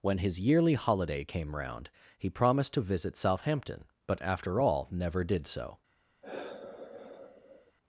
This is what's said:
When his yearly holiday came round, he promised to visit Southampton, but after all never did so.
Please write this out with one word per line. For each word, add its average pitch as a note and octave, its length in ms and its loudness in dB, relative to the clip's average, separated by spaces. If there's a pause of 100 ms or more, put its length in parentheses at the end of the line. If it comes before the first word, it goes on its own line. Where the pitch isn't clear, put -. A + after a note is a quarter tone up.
When G2 160 2
his F2+ 220 0
yearly D#3+ 340 6
holiday F2 500 0
came D2+ 320 -4
round, B1+ 360 -8 (260)
he G2 120 -4
promised B2+ 440 4
to C#3 80 2
visit F#2+ 340 -2
Southampton, - 720 0 (220)
but - 140 0
after F#2+ 380 0
all E2+ 300 2
never F2 340 0
did E2+ 220 0
so. - 320 -8 (2000)